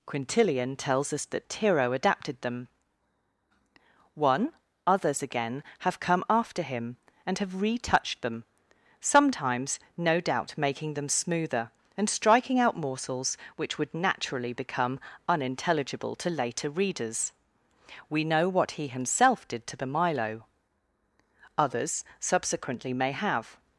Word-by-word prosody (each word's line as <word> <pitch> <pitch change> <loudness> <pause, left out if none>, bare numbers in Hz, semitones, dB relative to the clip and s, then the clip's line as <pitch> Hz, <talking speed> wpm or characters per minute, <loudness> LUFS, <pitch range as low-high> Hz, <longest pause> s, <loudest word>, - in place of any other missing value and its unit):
Quintilian 135 - +1
tells 135 +2 0
us 150 - -2
that - - -7
Tiro 180 - +3
adapted 150 -2 0
them. 125 0 -5 1.5
One 150 - +3 0.4
Others 180 -7 +3
again 125 0 -4 0.2
have 185 - -1
come 180 +1 +3
after 215 -5 +2
him 120 -3 -6 0.3
and 185 +1 -2
have 190 -1 -4
retouched 225 +3 +1
them, 115 -1 -5 0.6
sometimes 140 - +4 0.2
no 170 0 +3
doubt 175 - -2
making 150 +1 -1
them 145 0 -5
smoother, 155 - 0 0.3
and 210 +2 +1
striking 245 +4 +5
out 235 -3 +4
morsels 130 -3 -3 0.2
which - - -4
would 150 -1 -3
naturally 140 -8 -1
become 130 +1 -3 0.3
unintelligible 145 -1 -1
to 175 - -3
later 130 -1 -2
readers. 145 - -1 0.7
We 155 +1 0
know 160 +3 +3
what 180 -3 +2
he 150 -2 -6
himself 135 - +4
did 120 -1 -8
to - - -7
the 135 - -5
Milo. 130 -8 -1 1.1
Others - - +1
subsequently 135 -8 -1
may 130 +1 +1
have 135 - -2
145 Hz, 125 wpm, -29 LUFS, 130-180 Hz, 1.5 s, striking